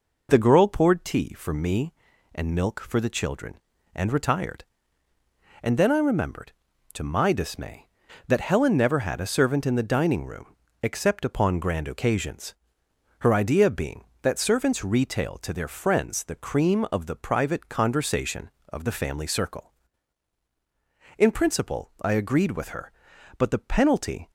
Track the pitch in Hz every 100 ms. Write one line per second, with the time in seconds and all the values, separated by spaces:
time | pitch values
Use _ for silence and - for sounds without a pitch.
0 | _ _ - 135 113 147 202 - 165 180
1 | - 117 71 - - 76 87 101 160 _
2 | _ _ _ - 82 85 98 - - 120
3 | 113 - 78 69 - - _ _ _ -
4 | 98 143 - 147 60 - - _ _ _
5 | _ _ _ _ _ - 117 120 208 302
6 | 302 190 73 - - _ _ _ _ -
7 | 71 85 185 117 80 - - - _ _
8 | _ - - 123 - 196 285 165 117 147
9 | 92 60 95 - 131 143 139 123 110 131
10 | 165 101 65 55 - _ _ _ 117 -
11 | 202 202 - - 98 87 87 82 71 65
12 | 123 107 78 - - _ _ _ _ _
13 | _ _ 120 - 107 170 202 98 73 -
14 | _ _ 131 - - 240 277 254 95 117
15 | 131 - 60 50 - 82 76 - 190 175
16 | 67 - - - - 139 165 208 220 98
17 | 80 78 - 113 143 160 _ - 113 139
18 | 143 69 65 - - _ _ 80 82 -
19 | 69 71 78 - 92 - _ _ _ _
20 | _ _ _ _ _ _ _ _ _ _
21 | - - 220 - 330 - - 62 - _
22 | 104 107 104 139 185 87 69 - - _
23 | _ - - - 127 123 _ - 285 247
24 | - 58 -